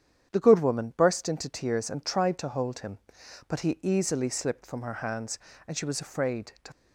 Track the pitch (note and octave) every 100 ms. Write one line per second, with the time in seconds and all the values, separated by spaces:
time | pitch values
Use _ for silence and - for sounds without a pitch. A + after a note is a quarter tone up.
0 | _ _ _ G3 A#3 G3+ C#3+ A#2 A2+ -
1 | E3+ F3 - D#3 C3+ - B2+ A2+ A2 -
2 | - G3 F#3 F3+ C#3+ C3 B2 B2 G#2+ G2
3 | - - - - - D#3 E3 - F#3 F#3+
4 | F3+ C#3 B2+ - C3+ - - B2 A#2+ A2+
5 | A2+ A2+ A2 - - - - D#3 D3 C#3
6 | - - C3 A#2 G#2+ - - - _